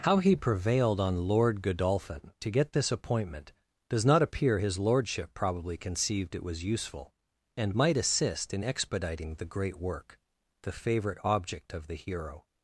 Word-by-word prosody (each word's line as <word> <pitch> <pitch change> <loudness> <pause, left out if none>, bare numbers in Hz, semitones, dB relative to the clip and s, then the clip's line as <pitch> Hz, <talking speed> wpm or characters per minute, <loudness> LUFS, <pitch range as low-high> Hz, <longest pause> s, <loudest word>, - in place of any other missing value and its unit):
How 195 +3 +6
he 190 0 +6
prevailed 115 - +2
on 90 -2 0
Lord 110 0 +3
Godolphin 95 0 -2
to 115 - -4
get 145 +6 +2
this 145 -4 +2
appointment 85 -12 -3 0.4
does 115 -3 0
not 150 +5 +8
appear 135 -6 +2
his 100 -2 -1
lordship 115 +3 +1
probably 90 -2 -3
conceived 95 +1 -2
it - - -9
was 85 -1 -7
useful, 105 +3 -4 0.4
and 100 -1 -2
might 155 +9 +4
assist - - +2
in 100 0 -3
expediting 90 -9 -3
the 80 - -9
great 95 +1 -5
work, 90 0 -7 0.4
the - - -6
favourite 110 -5 -2
object 105 -3 -1
of 80 -2 -9
the 85 - -8
hero. 80 -4 -9
100 Hz, 160 wpm, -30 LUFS, 90-115 Hz, 0.4 s, not